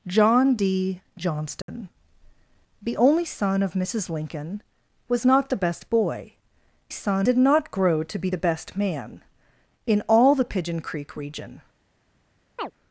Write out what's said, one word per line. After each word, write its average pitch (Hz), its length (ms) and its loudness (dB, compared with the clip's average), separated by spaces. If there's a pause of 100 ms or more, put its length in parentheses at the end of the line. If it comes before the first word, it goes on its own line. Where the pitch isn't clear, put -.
John 226 480 4
D. 190 480 -2 (120)
Johnston, 160 720 -6 (920)
the 214 160 -4
only 311 280 4
son 196 360 -2
of 196 140 -2
Missus 185 340 -2
Lincoln, 160 540 -6 (440)
was 240 180 -2
not 262 240 4
the 233 80 -2
best 175 340 -4
boy, 170 420 -2 (580)
son 196 360 0
did 240 120 4
not 254 340 4
grow 175 320 2
to - 140 -8
be 180 120 -4
the 180 100 -2
best 165 400 -2
man, 165 460 -4 (640)
in 208 160 2
all 247 320 6
the 262 100 0
Pigeon 170 380 -4
Creek - 340 -10
region. 147 460 -12 (1300)